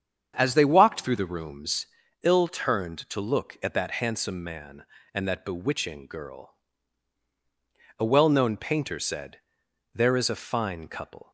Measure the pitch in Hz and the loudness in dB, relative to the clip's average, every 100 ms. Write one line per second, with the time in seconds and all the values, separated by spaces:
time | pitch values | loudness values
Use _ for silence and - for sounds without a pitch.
0 | _ _ _ - 131 135 143 170 220 - | _ _ _ -2 2 6 6 8 8 4
1 | - 113 90 85 78 71 76 - - _ | -2 -2 -2 -4 -8 -10 -6 -8 -8 _
2 | _ _ 170 180 170 - - 110 87 82 | _ _ 4 4 4 -2 0 0 0 -8
3 | - 107 104 131 - - 101 98 90 - | -8 -6 -2 -2 -4 -8 -4 -2 -2 -2
4 | 117 110 - 92 85 82 71 69 - - | -2 -2 -6 -6 -8 -10 -14 -18 -20 -20
5 | _ 98 95 92 - 90 104 147 90 73 | _ -4 -2 -2 -4 -4 -2 -2 -6 -10
6 | 69 80 71 65 - _ _ _ _ _ | -12 -12 -12 -14 -20 _ _ _ _ _
7 | _ _ _ _ _ _ _ _ - _ | _ _ _ _ _ _ _ _ -20 _
8 | 113 135 156 143 123 107 - 156 139 78 | 2 4 6 4 2 0 -2 -4 -2 -6
9 | - 73 69 - _ _ _ _ _ - | -6 -8 -10 -18 _ _ _ _ _ 0
10 | 120 127 120 107 - 120 107 85 78 - | 2 2 -2 -6 -4 -4 -2 -6 -10 -12
11 | - - - | -12 -14 -20